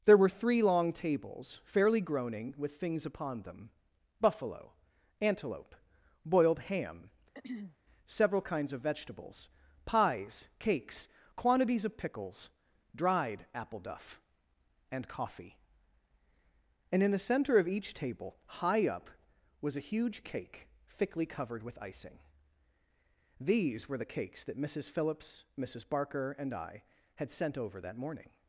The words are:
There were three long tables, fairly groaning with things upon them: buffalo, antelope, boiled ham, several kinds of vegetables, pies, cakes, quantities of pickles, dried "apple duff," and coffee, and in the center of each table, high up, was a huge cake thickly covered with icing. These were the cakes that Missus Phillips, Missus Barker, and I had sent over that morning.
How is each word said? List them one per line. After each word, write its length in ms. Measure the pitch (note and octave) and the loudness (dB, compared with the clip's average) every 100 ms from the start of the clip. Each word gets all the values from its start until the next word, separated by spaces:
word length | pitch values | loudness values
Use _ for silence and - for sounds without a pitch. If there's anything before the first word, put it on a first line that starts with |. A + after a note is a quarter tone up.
There 120 | - G#3 | 12 10
were 120 | F#3+ | 10
three 340 | - A#3 A#3+ | 6 2 6
long 300 | G#3 F3 E3+ | 6 6 2
tables, 680 | D#3+ E3 C#3+ G#2 - C3+ - | 0 -2 -2 -4 -14 -14 -16
fairly 380 | - G3+ G#3 A3+ | -2 4 6 4
groaning 540 | E3 C#3+ A#2+ G#2+ A#2 C#3+ | 2 -2 -2 -4 -8 -6
with 200 | C#3+ - | -6 -4
things 280 | F3 D#3+ | -4 -2
upon 380 | D3 - C#3+ A#2+ | -6 -8 -6 -6
them: 260 | F#2 F2+ G#2+ _ _ _ _ _ | -10 -14 -18 _ _ _ _ _
buffalo, 540 | G#3+ - A#2+ D#2+ - _ _ _ _ _ | 2 2 -8 -8 -16 _ _ _ _ _
antelope, 560 | G#3+ G3+ C#3 D#2+ - - _ _ _ _ | 0 0 -4 -8 -10 -20 _ _ _ _
boiled 340 | D#3 F#3 E3 D#3+ | 4 8 8 4
ham, 520 | - F#3+ G2 E2+ - _ _ - - A#3+ G3 - _ _ | -2 -4 -4 -10 -18 _ _ -18 -10 -8 -8 -16 _ _
several 360 | - - G#3 G3 | -14 0 2 2
kinds 320 | - D#3+ C#3+ | 0 -4 -2
of 80 | C#3 | -4
vegetables, 680 | C#3+ D3 - G2 - - - _ - - | -4 -4 -8 -12 -14 -16 -20 _ -20 -16
pies, 640 | - A3+ F#3+ A#2 G2+ - - _ | 0 2 4 0 -6 -12 -16 _
cakes, 480 | A3 D#3 - - - _ - | 0 0 -2 -14 -14 _ -18
quantities 500 | - B3 C4 C4 A#3+ | -2 2 4 2 0
of 140 | G3+ - | -2 -6
pickles, 500 | E3+ A2 F#2+ - - _ _ _ _ | -8 -8 -10 -12 -16 _ _ _ _
dried 500 | A#2 F3 F#3 B2+ G#2 - | 0 2 2 0 -6 -10
"apple 260 | B2 A2 G#2+ | -10 -8 -10
duff," 400 | F2+ D#2+ - - _ _ _ _ _ _ _ | -10 -12 -16 -20 _ _ _ _ _ _ _
and 160 | C3 A#2+ | -8 -6
coffee, 500 | - A2+ - F2+ - _ _ _ _ _ _ _ _ _ _ _ _ _ | -6 -6 -8 -18 -20 _ _ _ _ _ _ _ _ _ _ _ _ _
and 140 | F#3 | 2
in 80 | G3+ | 4
the 160 | G3 - | 2 0
center 300 | B3+ C#4 A3+ | 0 6 4
of 100 | F3 | 4
each 260 | G3+ - | -2 -6
table, 440 | - C3+ G2+ F#2 - _ - | -6 -6 -6 -12 -14 _ -4
high 260 | F3 A3 E3 | 0 2 2
up, 220 | F2+ - - _ _ _ _ | -2 -10 -20 _ _ _ _
was 140 | D3 | -6
a 160 | C#3+ - | -6 -6
huge 320 | A3 A#3+ G#3 | -4 -2 -6
cake 460 | - F#2+ F2+ - - _ _ | -8 -10 -10 -20 -20 _ _
thickly 380 | - G3+ E3 | -4 -2 0
covered 380 | E3 - A#2+ A#2 | -4 -4 -6 -6
with 180 | A2+ - | -8 -10
icing. 380 | G2+ - E2 - _ _ _ _ _ _ _ _ _ _ _ _ | -12 -10 -16 -18 _ _ _ _ _ _ _ _ _ _ _ _
These 480 | C#3 A#3 E3 A2+ - | 2 2 2 -2 -6
were 80 | C3 | -6
the 160 | A2+ | -4
cakes 320 | - F#2+ - | -4 -6 -8
that 120 | - A#2+ | -10 -6
Missus 300 | C#3+ D3+ C3+ | -4 -6 -6
Phillips, 560 | - D#3 D3+ - - _ - | -2 -2 -2 -10 -16 _ -8
Missus 260 | B2 A#2 | -8 -8
Barker, 480 | - D3 C#3+ C#3+ C3+ C#3 | -4 -4 -2 -4 -4 -4
and 140 | C#3 | -6
I 320 | G#2 E2 G#2+ _ _ _ | -6 -8 -12 _ _ _
had 140 | - C#3 | -8 -8
sent 280 | - D#3+ C#3 | -4 -4 -2
over 240 | A2 F#2+ | -6 -6
that 160 | F2 A2 | -10 -8
morning. 380 | C#3+ D#3 - _ | -8 -8 -14 _